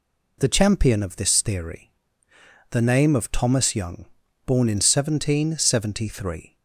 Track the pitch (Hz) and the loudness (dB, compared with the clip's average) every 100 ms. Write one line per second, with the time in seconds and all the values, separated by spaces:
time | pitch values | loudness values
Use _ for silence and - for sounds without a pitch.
0 | _ _ _ _ 135 - 196 196 135 107 | _ _ _ _ 0 4 4 4 2 2
1 | 98 - 95 - - 92 82 - _ _ | -2 -4 -2 0 0 -6 -8 -14 _ _
2 | _ _ _ _ - _ _ 123 117 123 | _ _ _ _ -20 _ _ 0 2 4
3 | 151 139 - - 123 131 - 113 87 90 | 4 2 0 0 2 2 0 -4 -8 -12
4 | 87 _ _ _ - 127 117 104 - 143 | -18 _ _ _ -2 0 2 2 2 0
5 | 143 151 - 147 156 160 - 120 107 101 | 0 -2 0 -2 -2 -2 0 0 -4 -6
6 | 110 - 98 82 - _ | -8 -8 -10 -10 -16 _